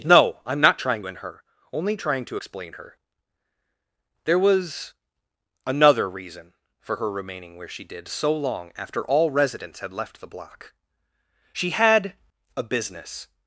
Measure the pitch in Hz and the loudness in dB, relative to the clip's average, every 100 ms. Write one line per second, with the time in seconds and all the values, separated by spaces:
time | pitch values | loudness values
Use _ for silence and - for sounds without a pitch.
0 | 151 175 104 - - 147 156 - 131 113 | 8 8 8 0 -6 4 4 4 -2 -2
1 | 95 92 92 - _ _ _ 139 190 214 | -4 -8 -12 -12 _ _ _ -4 -2 -2
2 | 156 135 120 107 - 95 87 - 80 _ | -2 -2 -4 -8 -8 -12 -12 -14 -18 _
3 | _ _ _ _ _ _ _ _ _ _ | _ _ _ _ _ _ _ _ _ _
4 | _ _ - 180 196 190 175 - - _ | _ _ 0 4 4 4 0 -12 -14 _
5 | _ _ _ _ _ _ - 139 151 120 | _ _ _ _ _ _ -4 6 6 6
6 | 98 95 92 85 85 _ _ _ - 110 | 0 -6 -12 -16 -20 _ _ _ -8 -4
7 | 110 98 95 92 87 87 87 - 92 87 | -2 -4 -8 -12 -14 -14 -14 -14 -12 -14
8 | 87 - 151 156 139 98 87 - 101 120 | -12 -4 -2 0 -2 -4 -8 -12 -8 -6
9 | - 143 165 139 139 120 85 - 95 95 | 0 2 2 2 0 -2 -14 -10 -8 -6
10 | 110 - 90 90 82 - - _ _ _ | -8 -10 -16 -14 -14 -18 -20 _ _ _
11 | _ _ _ _ _ - 175 185 226 220 | _ _ _ _ _ -6 -4 4 4 4
12 | 190 - _ _ _ - 113 123 107 87 | 0 -14 _ _ _ -10 -4 -4 -4 -12
13 | 73 - - _ | -14 -16 -16 _